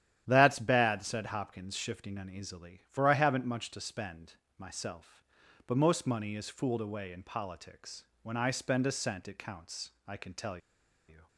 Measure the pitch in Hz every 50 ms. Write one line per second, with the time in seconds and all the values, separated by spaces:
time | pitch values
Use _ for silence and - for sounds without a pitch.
0 | _ _ _ _ _ 110 123 135 139 139 - - 113 101 127 123 120 110 104 98
1 | 98 - - 113 101 - - 107 98 - - 101 92 95 98 - - - 107 -
2 | - 101 98 101 95 95 90 98 98 - 92 85 87 87 92 - _ _ - 135
3 | 139 139 143 131 151 147 131 131 127 123 120 110 - - - 104 - - - -
4 | 107 92 82 80 82 - - _ _ _ _ - 98 90 - - - 107 87 85
5 | - - _ _ _ _ _ _ _ _ _ _ _ - 123 131 151 165 170 -
6 | - 135 120 110 104 104 104 104 104 - - - 151 127 117 113 110 104 104 104
7 | 98 90 90 87 92 - - 117 104 92 85 82 - - - _ - - - -
8 | _ _ _ _ _ 113 113 120 120 131 131 - - - 131 127 127 139 131 -
9 | - 127 101 90 - 101 98 - - 117 101 85 85 - - - - - _ _
10 | _ - 101 - - 95 90 - - 107 92 87 _ _ _ _ _ _ _ _
11 | _ _ 80 82 82 _ _